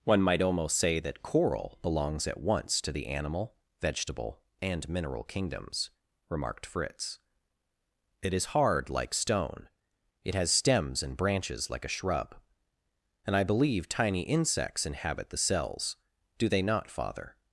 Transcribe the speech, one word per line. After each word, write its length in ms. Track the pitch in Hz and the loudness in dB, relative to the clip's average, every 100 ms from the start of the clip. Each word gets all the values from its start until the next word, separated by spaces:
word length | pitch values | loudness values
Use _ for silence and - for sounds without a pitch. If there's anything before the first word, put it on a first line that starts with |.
"One 180 | - 104 | 6 6
might 200 | 92 87 | 6 4
almost 360 | 92 90 78 - | 4 2 0 2
say 220 | 85 82 | 2 2
that 220 | 80 - | -2 -8
coral 560 | - 156 160 67 - - | 0 2 4 0 -6 -4
belongs 440 | 87 80 73 78 | 0 0 0 -2
at 140 | - - | -4 -2
once 420 | 73 101 - - | 0 0 0 -2
to 100 | - | -2
the 140 | 73 | -4
animal, 500 | 60 71 73 85 113 _ _ _ | -4 -4 -2 -2 -4 _ _ _
vegetable, 600 | 82 76 - 62 55 - _ _ | -2 -2 -6 -6 -8 -8 _ _
and 300 | 95 85 69 | -4 -4 -2
mineral 340 | 87 76 60 | -4 -2 -6
kingdoms," 680 | - 95 92 60 - - - _ _ _ _ | -6 -6 -4 -6 -8 -6 -8 _ _ _ _
remarked 380 | 80 60 - | -4 -4 -6
Fritz; 540 | - 87 73 - - - _ _ _ _ _ _ _ _ _ _ | -8 -4 -4 -6 -10 -10 _ _ _ _ _ _ _ _ _ _
"it 100 | 95 | -2
is 220 | 92 - | 0 0
hard 340 | 151 131 76 65 | 2 4 2 0
like 240 | 65 62 | -4 -2
stone, 560 | - - 104 78 - - _ _ _ _ _ | -2 0 0 0 -6 -18 _ _ _ _ _
it 100 | - | -2
has 180 | 95 87 | 0 2
stems 520 | - - 123 69 65 | 4 4 4 2 -4
and 120 | 67 | -6
branches 540 | 67 95 98 - 57 - | 0 0 0 -2 -6 -6
like 160 | 62 | -6
a 100 | - | -6
shrub, 480 | - 95 78 - - _ _ _ _ _ _ _ _ | -4 0 0 -2 -12 _ _ _ _ _ _ _ _
and 100 | - | 0
I 80 | 98 | 2
believe 460 | 98 107 147 104 - | 4 4 4 2 -2
tiny 320 | - 110 95 | 0 2 0
insects 640 | - 160 160 - 58 - | 0 0 2 0 -2 -4
inhabit 460 | 78 73 80 71 - | -6 -4 -4 -4 -6
the 60 | - | -2
cells, 600 | - 90 58 - - - _ _ _ _ | 2 2 0 -4 -8 -8 _ _ _ _
do 100 | 113 | 2
they 140 | 98 | 4
not, 280 | 95 107 - | 2 0 -2
father?" 460 | - 53 - 50 _ _ | -6 -6 -6 -12 _ _